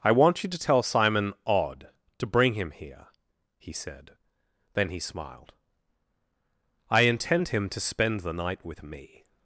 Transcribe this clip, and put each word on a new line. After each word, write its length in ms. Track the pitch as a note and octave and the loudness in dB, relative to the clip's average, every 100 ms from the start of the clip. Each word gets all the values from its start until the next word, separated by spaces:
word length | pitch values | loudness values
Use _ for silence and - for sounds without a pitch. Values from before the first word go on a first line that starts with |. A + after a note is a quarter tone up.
"I 80 | G#2+ | 4
want 320 | A#2+ D#3+ F3 | 6 6 4
you 60 | F#3+ | -8
to 80 | F3 | -6
tell 240 | - C3 | 2 2
Simon 520 | - A#2 G#2+ G#2+ G2+ - | 2 2 4 2 -2 -4
Odd 440 | - G2 D2+ C2 - _ _ _ | 0 2 2 -6 -20 _ _ _
to 80 | |
bring 280 | G#2 A#2 B2+ | 0 2 2
him 160 | G#2+ E2+ | 0 -8
here," 360 | - D2 C2 - _ _ _ _ _ | -10 -18 -18 -20 _ _ _ _ _
he 140 | - | -14
said. 400 | - - C#2 - _ _ _ _ _ _ | -12 -12 -16 -20 _ _ _ _ _ _
Then 160 | - F#2 | -4 -4
he 100 | F2 | -6
smiled. 540 | - F2+ D2 B1 - _ _ _ _ _ _ _ _ _ _ _ _ _ _ | -10 -10 -12 -16 -20 _ _ _ _ _ _ _ _ _ _ _ _ _ _
"I 120 | A2+ | 4
intend 480 | A#2+ A#2 - F3 F3 | 4 2 0 0 0
him 200 | G#2+ G2 | -2 -4
to 100 | - | -6
spend 420 | - - A2 G#2+ | -8 -2 -2 -2
the 120 | E2+ | -4
night 320 | E2+ F2 F#2+ | -4 -4 -6
with 180 | E2+ D2+ | -10 -14
me. 400 | D2 D2 - - _ _ | -14 -14 -16 -20 _ _